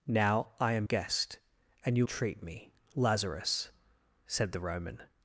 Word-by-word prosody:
"Now 110 -1 +4
I 115 - +3
am 105 -2 0
guest 105 - 0 0.5
and 125 -1 +2
you 120 0 +5
treat 120 -4 -2
me, 85 -1 -12 0.2
Lazarus!" 110 -6 +1 0.6
said - - 0
the 95 - -3
Roman. 85 -1 -6
110 Hz, 135 wpm, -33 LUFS, 95-115 Hz, 0.6 s, you